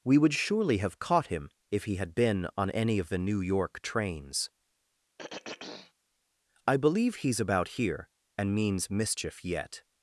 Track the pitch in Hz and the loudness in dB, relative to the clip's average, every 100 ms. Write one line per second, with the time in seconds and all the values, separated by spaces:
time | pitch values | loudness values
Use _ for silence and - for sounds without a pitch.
0 | 127 143 151 147 - 214 196 104 98 - | 6 6 6 2 0 2 2 2 0 -4
1 | - 170 - 82 71 _ _ 101 - 95 | 2 2 2 -6 -6 _ _ -2 -2 -4
2 | 90 101 117 98 85 - 98 - 113 104 | -2 2 2 2 -2 -2 -2 0 0 0
3 | 85 92 92 104 90 95 85 - - 117 | 0 -2 0 -2 0 0 0 -6 -4 -2
4 | 104 80 69 67 - _ _ _ _ _ | -2 -6 -6 -6 -6 _ _ _ _ _
5 | _ - - - - - - - - _ | _ -18 -14 -14 -14 -14 -14 -16 -20 _
6 | _ _ _ _ _ _ - 135 147 185 | _ _ _ _ _ _ 0 2 2 2
7 | 240 - 139 117 101 95 87 - 107 71 | 0 0 -2 0 2 0 0 -2 -2 -2
8 | - _ _ - 101 104 107 95 - 98 | -10 _ _ -4 0 2 2 0 -2 -2
9 | 110 - 80 - 90 82 - - _ _ | -2 -2 -6 -8 -4 -4 -6 -14 _ _